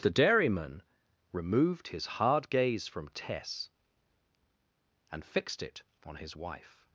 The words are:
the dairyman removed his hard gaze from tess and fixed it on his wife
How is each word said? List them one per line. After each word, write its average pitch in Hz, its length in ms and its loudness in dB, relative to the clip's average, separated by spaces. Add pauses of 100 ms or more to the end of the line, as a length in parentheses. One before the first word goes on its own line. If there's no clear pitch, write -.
the 104 80 4
dairyman 101 760 4 (500)
removed 117 560 2
his - 300 -8
hard 135 300 2
gaze 127 380 0
from 76 220 -10
tess - 600 -10 (1400)
and 78 140 -10
fixed - 360 -4
it - 220 -10 (220)
on 76 120 -12
his 78 200 -12
wife 80 480 -12 (120)